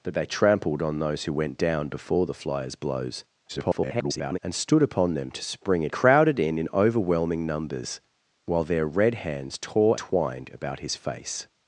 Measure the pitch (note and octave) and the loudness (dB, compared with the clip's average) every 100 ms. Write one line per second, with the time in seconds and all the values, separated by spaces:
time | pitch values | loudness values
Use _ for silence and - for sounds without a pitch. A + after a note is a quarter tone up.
0 | F#2 D#2+ D#2 - G#2 G2+ E2+ D2 D#2 D2+ | -2 -2 -2 4 4 4 2 -2 -2 -2
1 | D#2 D2+ - D2 D2+ C#2 E2+ D#2 D2 C#2+ | -2 -2 -2 -2 -2 0 0 0 -2 -8
2 | - F2+ E2+ C#2 D2 C#2 B1+ - D2 C2 | -2 0 0 -4 -4 -4 -6 -6 -4 -4
3 | B1+ - - _ _ - - - D#2 A#2 | -6 -10 -18 _ _ -4 -2 0 0 -2
4 | C#2+ D2+ C#2+ F2+ F2+ - - D#3 C#3+ - | -4 -4 -4 -4 -6 -6 2 4 4 2
5 | F2+ D2+ C2 - - - - F2+ D2+ - | 2 0 -4 -10 -10 -8 0 2 0 2
6 | B2+ C#3 D#3+ C3 D#2 D#2+ E2 G2 A2 A#2 | 6 6 6 4 0 0 0 2 4 2
7 | F2 E2+ E2+ E2 D#2+ D#2 D2+ C2+ A#1+ - | 2 2 2 -2 -2 -4 -4 -6 -8 -12
8 | _ _ _ _ - E2+ D#2+ E2 D#2 E2+ | _ _ _ _ -2 0 2 0 0 2
9 | A2 A#2+ E2 C#2+ C2+ - - G#2+ G#2+ - | 2 2 -6 -6 -8 -12 -2 4 4 4
10 | - F#2 D2 B1+ - - C#2+ C2+ - - | 0 0 0 -6 -14 -8 -8 -6 -8 -6
11 | - - - - - _ | -6 -8 -10 -12 -14 _